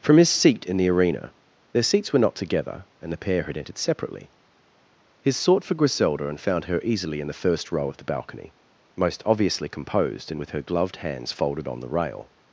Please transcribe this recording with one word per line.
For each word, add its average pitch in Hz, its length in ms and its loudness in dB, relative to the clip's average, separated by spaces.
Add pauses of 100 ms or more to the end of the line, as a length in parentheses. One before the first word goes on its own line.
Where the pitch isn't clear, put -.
From 151 160 8
his 170 140 8
seat 143 340 4
in 95 120 -2
the 92 120 4
arena 90 420 2 (420)
(their 120 100 4
seats - 280 2
were 123 140 4
not - 80 2
together 85 520 -4 (140)
and 82 140 -8
the 80 100 -10
pair 92 200 0
had 73 120 -8
entered - 220 -10
separately) - 540 -6 (920)
his 135 160 0
sought - 260 4
for - 120 -2
Griselda 92 520 0
and 73 120 -6
found 90 260 -2
her 90 180 0
easily 87 360 -4
in 73 80 -6
the 73 160 -10
first 85 280 0
row 73 160 -2
of 67 100 -8
the - 140 -6
balcony 58 440 -8 (400)
most 90 320 -2
obviously 101 420 0
composed 73 640 -4
and 76 100 -6
with 73 120 -8
her 73 120 -6
gloved 90 340 -2 (100)
hands 64 260 -8
folded 71 340 -4
on 62 140 -8
the 62 80 -10
rail. 67 420 -4 (220)